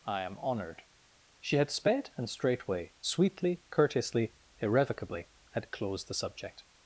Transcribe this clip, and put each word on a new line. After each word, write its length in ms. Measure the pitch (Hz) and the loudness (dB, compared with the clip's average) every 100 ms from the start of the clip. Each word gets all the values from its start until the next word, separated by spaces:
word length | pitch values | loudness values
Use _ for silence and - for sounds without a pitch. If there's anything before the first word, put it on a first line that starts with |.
"I 160 | - 101 | -2 -4
am 180 | 92 98 | -4 -6
honoured!" 440 | 135 120 85 80 - _ _ _ _ _ | -4 -4 -6 -12 -20 _ _ _ _ _
she 180 | - 143 | 0 2
had 120 | 143 | 2
sped, 400 | - 202 262 - - | 2 2 2 -2 -8
and 120 | 117 | -8
straightway, 640 | - 131 123 - 90 82 - | 0 0 0 -2 -4 -4 -8
sweetly, 600 | - - 190 - 180 175 _ | -4 2 2 2 -2 -2 _
courteously, 640 | - 147 127 - 117 113 - - - | 4 4 4 2 0 0 -4 -20 -4
irrevocably, 680 | 107 120 139 - - 87 - - - | 2 4 4 -2 -6 -8 -10 -20 -8
had 200 | 98 - | -8 -8
closed 360 | - 101 95 - | -6 -4 -4 -4
the 60 | |
subject. 500 | - 98 - 90 - - _ | -6 -6 -8 -14 -14 -20 _